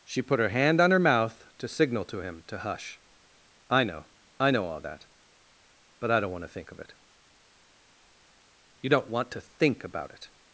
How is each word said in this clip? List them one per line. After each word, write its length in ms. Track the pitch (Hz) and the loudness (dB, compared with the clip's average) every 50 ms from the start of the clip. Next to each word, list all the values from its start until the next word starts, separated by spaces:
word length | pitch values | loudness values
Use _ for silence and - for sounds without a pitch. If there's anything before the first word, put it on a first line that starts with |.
| _ | _
She 180 | - - 135 | -4 -4 -4
put 180 | 110 - 143 117 | 0 0 2 2
her 100 | 113 101 | 2 2
hand 320 | 101 127 139 151 165 165 | 2 2 2 4 4 4
on 100 | 175 180 | 6 6
her 80 | 185 185 | 6 6
mouth 460 | 180 160 127 117 113 113 - - - - _ | 6 6 4 4 2 0 -4 -12 -20 -20 _
to 100 | - - | -10 -10
signal 380 | 117 - - 160 135 120 107 92 | -8 2 2 2 2 2 -4 -4
to 160 | - - 98 | -6 -8 -8
him 240 | 90 92 85 82 - | -8 -10 -12 -12 -14
to 120 | - 110 95 | -12 -12 -8
hush. 400 | - 104 92 - - - - - _ _ _ _ _ _ _ _ _ _ _ _ _ _ | -6 -6 -6 -6 -10 -16 -16 -18 _ _ _ _ _ _ _ _ _ _ _ _ _ _
"I 140 | 123 131 127 | 2 2 2
know, 220 | 101 82 78 78 - _ _ _ _ _ _ | 0 -4 -10 -16 -18 _ _ _ _ _ _
I 120 | 135 139 | 0 2
know 140 | 135 113 92 | 2 2 -2
all 160 | 85 80 76 | -4 -8 -8
that, 240 | 76 71 76 69 - _ _ _ _ _ _ _ _ _ _ _ _ _ _ _ _ _ _ _ | -10 -12 -12 -12 -18 _ _ _ _ _ _ _ _ _ _ _ _ _ _ _ _ _ _ _
but 100 | 120 117 | -2 0
I 100 | 117 110 | 2 2
don't 120 | 101 95 | 0 -2
want 120 | 92 85 85 | -6 -8 -10
to 40 | |
think 240 | 78 - 95 80 - | -12 -12 -14 -14 -14
of 80 | - - | -16 -18
it." 140 | - - - _ _ _ _ _ _ _ _ _ _ _ _ _ _ _ _ _ _ _ _ _ _ _ _ _ _ _ _ _ _ _ _ _ _ _ _ _ | -18 -18 -20 _ _ _ _ _ _ _ _ _ _ _ _ _ _ _ _ _ _ _ _ _ _ _ _ _ _ _ _ _ _ _ _ _ _ _ _ _
"You 80 | - 135 | 0 2
don't 200 | 147 135 - - | 2 2 2 -2
want 220 | 110 120 123 - | -4 -4 -4 -4
to 100 | - 104 | -8 -14
think 420 | - - _ _ 165 147 127 - - | -14 -16 _ _ 2 2 2 -2 -8
about 280 | 87 - 85 71 67 | -12 -10 -10 -12 -12
it?" 180 | - - - - _ _ _ _ | -16 -20 -20 -20 _ _ _ _